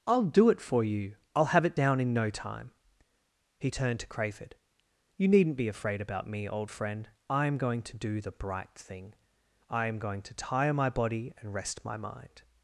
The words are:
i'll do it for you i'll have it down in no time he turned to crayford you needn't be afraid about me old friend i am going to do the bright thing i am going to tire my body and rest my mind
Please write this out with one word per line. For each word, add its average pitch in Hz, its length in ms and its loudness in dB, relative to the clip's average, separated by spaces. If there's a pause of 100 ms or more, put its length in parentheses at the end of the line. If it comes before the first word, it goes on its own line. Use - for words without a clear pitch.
i'll 247 160 4
do 202 260 8
it - 100 4
for 120 240 2
you 104 320 -2 (200)
i'll 151 100 6
have 165 200 4
it 170 120 0
down 139 260 2
in 123 120 0
no 113 180 2
time 110 420 -10 (840)
he 131 120 -2
turned 123 320 -2
to - 60 -10
crayford - 480 -8 (640)
you 190 120 2
needn't 180 280 6
be 120 120 -2
afraid 101 320 -4
about 98 260 -6
me 104 220 -6
old 107 220 -4
friend 107 400 -8 (200)
i 143 180 2
am 143 100 0
going 120 260 0
to - 140 -14
do 107 240 -2
the - 100 -8
bright 95 440 -8
thing 95 400 -16 (540)
i 113 180 0
am 110 120 -4
going 101 240 -4
to - 100 -16
tire 143 400 0
my 139 160 2
body 117 480 -2
and 104 160 -12
rest - 300 -6
my 113 140 -8
mind 110 460 -14 (200)